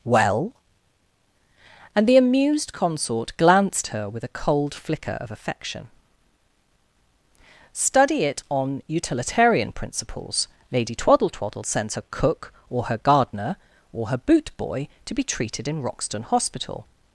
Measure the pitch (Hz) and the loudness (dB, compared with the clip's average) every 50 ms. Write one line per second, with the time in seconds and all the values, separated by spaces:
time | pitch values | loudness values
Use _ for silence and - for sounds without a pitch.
0 | _ 117 120 110 - 104 98 113 160 233 _ _ _ _ _ _ _ _ _ _ | _ 4 4 4 4 4 2 0 -2 -4 _ _ _ _ _ _ _ _ _ _
1 | _ _ _ _ _ _ _ _ _ _ _ _ - - - - - - _ 208 | _ _ _ _ _ _ _ _ _ _ _ _ -20 -20 -20 -20 -20 -2 _ 2
2 | 214 226 254 262 254 247 254 269 277 294 302 302 - - - - 190 170 160 151 | 4 8 8 8 8 6 4 4 4 2 2 0 -2 -8 -4 -2 -2 -2 0 -2
3 | - - 117 113 120 - - - 165 170 185 196 202 185 - - - - - 107 | -4 -2 -2 -4 -4 -6 -2 4 6 6 6 6 4 2 -2 -4 -6 -6 -6 -6
4 | 104 101 113 117 123 123 _ - - - 147 147 143 143 - - - - 156 - | -6 -6 -8 -10 -12 -10 _ -4 0 2 2 2 0 -2 -6 -10 -6 -6 -6 -4
5 | - - 104 - - 101 107 - - - - _ - - - - - 113 - _ | -4 -8 -8 -8 -8 -10 -12 -10 -8 -10 -10 _ -10 -12 -12 -12 -14 -16 -20 _
6 | _ _ _ _ _ _ _ _ _ _ _ _ _ _ _ _ _ _ _ _ | _ _ _ _ _ _ _ _ _ _ _ _ _ _ _ _ _ _ _ _
7 | _ _ _ _ _ _ _ _ - - - - - _ _ - - - - 262 | _ _ _ _ _ _ _ _ -20 -20 -20 -20 -20 _ _ -4 -4 2 6 6
8 | 277 277 320 269 165 143 131 - - _ 143 135 135 139 139 135 - - 156 170 | 6 6 4 0 0 0 -2 -4 -6 _ -2 0 0 -2 -4 -6 -6 -4 -4 -4
9 | - - 151 120 123 - - - 233 240 220 139 104 - - - 113 - - - | -2 -2 -4 -4 -4 -2 2 4 4 4 4 2 0 -2 -6 -8 -10 -8 -8 -10
10 | - - - 92 90 90 - - - - _ _ _ _ 120 127 117 110 117 - | -10 -10 -12 -12 -10 -6 -6 -6 -6 -6 _ _ _ _ -2 -2 -2 -2 -6 -2
11 | - - 277 294 214 170 - - 104 107 - 107 104 - - 123 107 107 - 113 | 4 4 4 4 4 -2 -4 -6 -8 -8 -8 -8 -8 -4 -4 -4 -4 -4 -8 -10
12 | - _ - - - 135 - _ - - _ _ _ _ 127 123 - - 120 107 | -10 _ -4 0 0 0 0 _ -10 -20 _ _ _ _ -6 -4 -2 -2 -4 0
13 | _ 147 143 143 123 - - 101 101 131 196 _ _ _ _ _ _ _ - 113 | _ 4 4 4 4 0 -4 -6 -6 -6 -6 _ _ _ _ _ _ _ -8 -6
14 | 113 101 131 143 _ - 330 311 - - - - - - 87 131 143 - _ _ | -4 -4 -4 -4 _ 4 4 4 4 -2 -8 -8 -6 -4 -4 -6 -6 -8 _ _
15 | _ - 220 285 269 - - - 127 104 - - 113 139 156 160 123 113 - - | _ -6 -6 -4 -4 -4 -4 -6 -6 -6 -6 -6 -6 -6 -4 -4 -4 -6 -6 -6
16 | - - - 104 113 - 240 240 - - - 127 - - - - - _ _ _ | -8 -8 -6 -8 -4 0 0 0 0 -2 -6 -8 -10 -8 -10 -12 -14 _ _ _
17 | _ _ | _ _